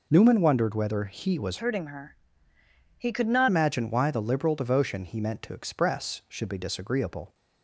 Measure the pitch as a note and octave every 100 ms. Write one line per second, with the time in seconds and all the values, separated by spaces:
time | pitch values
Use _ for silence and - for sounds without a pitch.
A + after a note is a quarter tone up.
0 | _ D#3 A#3 A#3 E3 C3 A2+ A2 G#2+ G#2+
1 | G2 - F#3+ E3+ G2 F2+ A#3+ G#3 D3+ C#3+
2 | D3 _ _ _ _ _ _ _ _ _
3 | A#3+ A3+ A3+ B3 C4 F3+ D#3 C3+ A2+ A#2
4 | D3 B2+ G#2+ C3+ E3 D3+ A#2+ C3 C3+ F#2+
5 | F#2 A2 G#2+ A2 - F#2 - - E3 C#3
6 | - - _ - G#2 G2 F#2 - F#2 C3+
7 | F#2+ E2+ - _ _ _